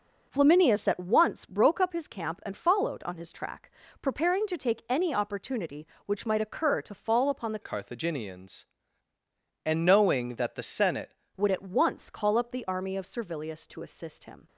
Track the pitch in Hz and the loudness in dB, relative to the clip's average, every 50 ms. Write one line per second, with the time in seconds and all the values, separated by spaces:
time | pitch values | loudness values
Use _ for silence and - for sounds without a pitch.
0 | _ _ _ _ _ _ - 269 285 285 339 370 370 269 208 196 - 202 175 - | _ _ _ _ _ _ 2 6 8 8 8 8 8 6 4 4 2 0 0 0
1 | 180 175 214 294 330 233 - - - _ 185 196 220 285 - - 381 349 - 339 | 0 2 4 4 4 4 0 -6 -10 _ 2 4 4 4 6 4 -2 0 0 -6
2 | 302 - - 196 170 156 175 - - 202 196 - - 339 403 440 269 147 110 101 | -6 -6 -8 -6 -4 -4 -6 -6 -8 -10 -10 -2 2 2 2 4 2 -2 -4 -6
3 | - - 180 165 165 - - - - - - - - _ _ - - - - _ | -8 -8 -8 -8 -10 -12 -10 -8 -8 -8 -8 -12 -16 _ _ -20 -20 -20 -20 _
4 | - 277 226 - 311 349 359 392 427 403 370 285 - 254 220 - _ - 247 311 | -4 -4 -2 0 0 0 2 0 0 -2 -4 -2 -2 -2 -2 -2 _ -2 0 0
5 | 370 339 254 208 208 _ 202 196 - - 269 226 180 151 143 151 156 _ - _ | 0 0 0 -2 -2 _ -6 -8 -6 -4 -4 -4 -4 -6 -8 -12 -14 _ -20 _
6 | _ - 208 - - 226 214 208 214 220 - - 330 294 196 151 - - 202 - | _ -4 -4 -2 0 -2 0 0 -2 -4 -4 -2 0 0 0 0 -2 -8 -16 -10
7 | _ - 226 240 269 285 269 - 233 220 220 208 _ - - 104 98 - 123 120 | _ 0 2 2 2 2 -2 -2 -4 -6 -6 -6 _ -6 -6 -6 -6 -8 -8 -4
8 | 156 170 160 131 110 98 92 90 92 95 - - - _ _ _ _ _ _ _ | -4 -4 -2 -4 -6 -6 -10 -12 -10 -10 -12 -12 -12 _ _ _ _ _ _ _
9 | _ _ _ _ _ _ _ _ _ _ _ _ _ 156 160 165 165 175 190 214 | _ _ _ _ _ _ _ _ _ _ _ _ _ -2 -2 2 4 6 6 6
10 | 208 190 147 127 120 123 120 113 123 117 _ - - - - - 208 185 147 113 | 6 4 2 0 0 -4 -2 -2 -4 -4 _ -4 -4 -4 0 2 2 2 0 -2
11 | 98 - _ _ _ _ _ - 202 196 190 - - 180 180 247 330 285 175 - | -8 -10 _ _ _ _ _ -2 0 0 0 -2 -4 -4 0 0 0 0 0 -4
12 | - - - - 214 208 208 226 240 240 - 254 233 - 185 185 190 190 190 196 | -12 -14 -8 -2 0 2 2 2 0 -2 -6 -6 -4 -4 -4 -2 -2 -4 -4 -6
13 | 185 - - 247 214 165 165 151 156 156 156 156 - _ - 160 156 - - - | -6 -6 -8 -8 -6 -6 -6 -6 -6 -6 -8 -10 -12 _ -12 -12 -10 -10 -10 -10
14 | 170 156 - - - - 127 - - _ _ | -10 -10 -10 -12 -14 -16 -16 -18 -20 _ _